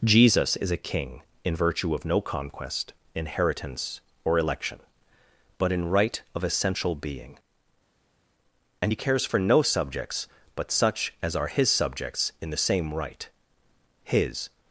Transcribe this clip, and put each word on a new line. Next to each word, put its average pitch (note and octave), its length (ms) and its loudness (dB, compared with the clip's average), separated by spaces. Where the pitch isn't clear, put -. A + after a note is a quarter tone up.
Jesus G#2+ 520 6
is F2+ 160 -2
a F2 100 -2
king C2 400 -6
in E2 100 2
virtue E2 380 0
of D2+ 120 -4
no E2+ 160 2
conquest, - 720 -8
inheritance, D#2 880 -4
or E2 140 4
election, - 400 -4
but F#2 120 2
in F2 200 0
right G2+ 280 2
of F2 100 -4
essential F#2 520 0
being; C#2 420 -10
and G#2 120 2
he A2+ 60 2
cares C3 280 0
for - 160 0
no A2+ 220 6
subjects C2+ 680 -4
but - 160 -6
such - 520 0
as F2 120 -4
are D2 120 0
his C3 240 0
subjects - 640 -2
in D#2+ 80 -6
the D2+ 80 -2
same E2+ 340 0
right. D2+ 380 -6
His D#2+ 460 0